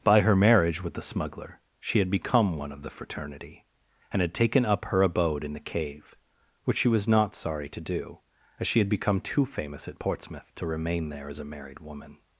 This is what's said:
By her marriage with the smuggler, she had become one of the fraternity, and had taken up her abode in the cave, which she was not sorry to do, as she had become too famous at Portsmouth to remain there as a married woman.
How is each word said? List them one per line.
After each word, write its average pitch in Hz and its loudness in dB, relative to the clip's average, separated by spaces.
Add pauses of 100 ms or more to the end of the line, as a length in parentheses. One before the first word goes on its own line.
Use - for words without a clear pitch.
By 107 8
her 98 6
marriage 95 6
with 82 -6
the - -6
smuggler, - -6 (180)
she - 0
had 95 2
become 98 2
one 71 -6
of 71 -14
the 67 -10
fraternity, 76 -12 (480)
and 98 2
had 87 0
taken 117 2
up 107 0
her 95 2
abode 87 2
in 73 -6
the 76 -8
cave, 73 -8 (520)
which 113 0
she - 0
was 110 2
not 107 4
sorry 76 -4
to - -10
do, 78 -6 (400)
as 113 -2
she - 0
had 104 2
become 98 0
too - -2
famous 73 -6
at 78 -14
Portsmouth - -6
to 87 -6
remain 80 -2
there 73 -10
as 73 -10
a 73 -10
married 71 -14
woman. 73 -14 (220)